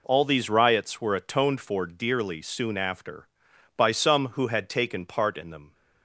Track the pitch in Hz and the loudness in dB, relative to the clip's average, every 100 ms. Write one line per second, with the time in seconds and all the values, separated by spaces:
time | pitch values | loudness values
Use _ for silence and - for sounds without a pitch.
0 | - 135 139 135 104 107 120 110 - - | 2 2 4 0 2 4 6 4 0 -6
1 | 113 95 - 139 143 135 - 98 87 85 | -2 -2 -2 0 0 -2 -4 -4 -4 -6
2 | 117 127 101 80 - - 117 101 95 92 | -4 -2 -4 -8 -10 -6 -4 -2 -4 -6
3 | - 78 - _ _ _ _ - 113 113 | -12 -16 -20 _ _ _ _ 2 2 4
4 | 160 147 131 135 120 110 95 117 120 98 | 4 4 2 -2 -2 -2 -2 -2 -2 -4
5 | 87 - 107 90 82 78 73 _ _ _ | -6 -2 -2 -2 -14 -16 -18 _ _ _